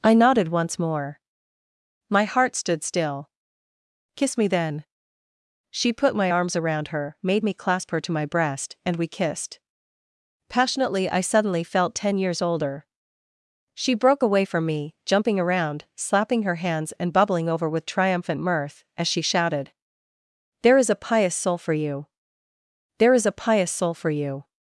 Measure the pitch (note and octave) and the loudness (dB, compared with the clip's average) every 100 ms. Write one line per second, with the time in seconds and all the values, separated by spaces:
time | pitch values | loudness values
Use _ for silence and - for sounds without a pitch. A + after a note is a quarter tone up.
0 | A3 A3+ A#3 B3+ E3 E3+ E3 - E3 D#3 | 6 6 6 4 2 -2 -2 -4 -4 -2
1 | C#3+ C#3+ _ _ _ _ _ _ _ _ | -6 -10 _ _ _ _ _ _ _ _
2 | _ G3+ G#3 B3+ B3+ - - E3 - F3+ | _ 0 2 0 0 -2 -2 -2 -2 -2
3 | D#3 C#3 C#3+ _ _ _ _ _ _ _ | -2 -4 -10 _ _ _ _ _ _ _
4 | _ - C#4 - G3+ F3+ D#3+ D3 - _ | _ -2 -2 0 0 2 0 -6 -10 _
5 | _ _ _ _ _ _ _ - A#3+ A3+ | _ _ _ _ _ _ _ -4 -2 2
6 | C#4 G#3+ F#3 F3 F3+ F3 E3 D#3 D3+ D3+ | 0 2 0 0 0 -2 -2 -2 -4 -6
7 | C#3+ - F3+ G3+ G#3 F#3 - F#3 - D#3+ | -6 -4 0 0 0 -4 -2 -2 -2 -6
8 | - D#3+ D3 E3+ D#3 C#3 - - - E3+ | -2 -4 -2 -2 -2 -4 -10 -8 -6 -4
9 | E3+ - E3+ - - - _ _ _ _ | -4 -2 -4 -4 -12 -16 _ _ _ _
10 | _ _ _ _ _ B3 B3+ C4 - F#3+ | _ _ _ _ _ 0 0 0 -2 0
11 | F#3 F#3 F#3 A3 G#3+ E3+ E3+ F#3+ F3+ - | 0 -2 2 2 2 0 0 0 0 -2
12 | G3+ G3+ F#3+ E3+ F3 E3 D3 C#3+ _ _ | -2 0 -2 -2 -2 -2 -4 -6 _ _
13 | _ _ _ _ _ _ _ - - A#3+ | _ _ _ _ _ _ _ -6 -2 2
14 | B3+ C#4 A3+ G3 F#3+ E3+ D#3+ D3+ C#3+ _ | 2 4 2 2 0 -2 -2 -4 -6 _
15 | - G3 G#3+ G3 F3 F3+ D#3 D3 - - | 0 0 2 0 0 0 -2 -6 -12 -12
16 | - G3+ G#3+ A#3 G3+ E3+ F3+ D#3+ D#3 - | -2 0 2 0 0 -2 -2 -2 -4 -4
17 | F3 F#3+ G3+ F3 E3 D#3+ D#3+ D#3+ - - | 0 2 2 2 0 -2 -2 -2 -4 -2
18 | F#3+ F3 F3 D3 E3+ E3 C#3+ - _ - | 0 0 -2 -4 -2 -2 -4 -12 _ -6
19 | E3+ E3+ D3+ F#3 E3+ D3 C3+ _ _ _ | -4 -2 0 0 0 -2 -6 _ _ _
20 | _ _ _ _ _ _ A#3 C4+ A#3+ G3+ | _ _ _ _ _ _ 6 6 4 0
21 | - A3+ F#3 - F#3 F3 - D#3 D3+ C#3 | 0 2 2 0 -2 -2 -2 -2 -2 -6
22 | D3 _ _ _ _ _ _ _ _ _ | -10 _ _ _ _ _ _ _ _ _
23 | A#3 B3+ G#3 - - A3 F3 - F3 E3 | 6 6 2 -2 0 2 2 -2 -4 -2
24 | E3 D3 C#3+ C#3 - _ | -4 -2 -4 -8 -12 _